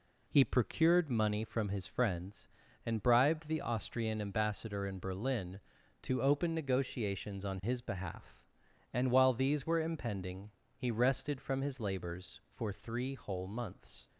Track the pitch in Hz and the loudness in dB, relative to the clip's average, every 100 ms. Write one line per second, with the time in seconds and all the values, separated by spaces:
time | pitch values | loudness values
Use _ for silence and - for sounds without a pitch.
0 | _ _ _ 143 127 131 - - 160 175 | _ _ _ 4 6 4 0 2 4 4
1 | 151 117 107 104 110 117 104 101 - - | 2 2 2 2 -2 -2 0 -2 -4 0
2 | 113 87 92 - - - - _ 117 110 | 2 0 -4 -10 -14 -20 -20 _ -4 0
3 | 123 120 139 160 151 156 - 113 - 120 | 4 6 4 2 -2 -4 -2 -4 -4 -2
4 | 110 110 101 110 107 101 107 101 98 95 | -2 -2 -2 0 0 -2 -4 -2 -2 -4
5 | 92 92 127 123 90 95 _ _ _ _ | -4 -2 -2 -2 -4 -10 _ _ _ _
6 | - 127 135 147 170 165 135 127 135 - | -4 2 2 2 0 -2 0 0 0 -2
7 | 104 98 104 98 98 95 107 123 117 92 | -2 -2 -4 -4 -2 -2 -2 -2 -4 -4
8 | 92 - - - _ _ _ _ _ 123 | -4 -6 -16 -20 _ _ _ _ _ -2
9 | 127 127 131 117 135 147 160 165 160 165 | 4 6 6 4 0 0 0 0 0 -2
10 | 123 98 92 92 104 _ _ _ 123 110 | -2 -2 -4 -8 -10 _ _ _ -2 2
11 | 123 135 - 135 - 135 143 131 104 95 | 2 2 -4 -6 -2 -2 -2 -2 -2 -2
12 | 87 87 - - _ - 110 98 - 117 | -4 -6 -10 -16 _ -4 -4 -4 -6 -4
13 | 131 135 - 92 92 110 107 - - - | -4 -6 -4 -4 -2 -4 -6 -8 -12 -12
14 | - | -12